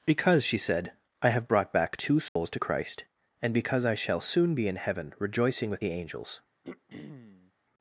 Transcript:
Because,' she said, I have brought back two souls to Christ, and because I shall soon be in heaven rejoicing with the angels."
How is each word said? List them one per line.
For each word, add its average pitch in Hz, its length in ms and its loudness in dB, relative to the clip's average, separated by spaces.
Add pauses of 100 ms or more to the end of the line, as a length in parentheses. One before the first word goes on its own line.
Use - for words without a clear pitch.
Because,' 160 380 4
she - 140 0
said, 87 360 -2 (280)
I 123 80 6
have 117 180 0
brought 101 240 4
back 85 240 2
two 147 240 2
souls 82 320 -2
to - 80 -6
Christ, - 460 -4 (380)
and 117 120 -2
because 123 300 0
I 113 120 2
shall 87 260 -2
soon 175 340 2
be 110 120 0
in 92 100 -2
heaven 85 420 -6
rejoicing 113 500 0
with 101 120 -4
the 92 120 -2
angels." 80 480 -8 (1400)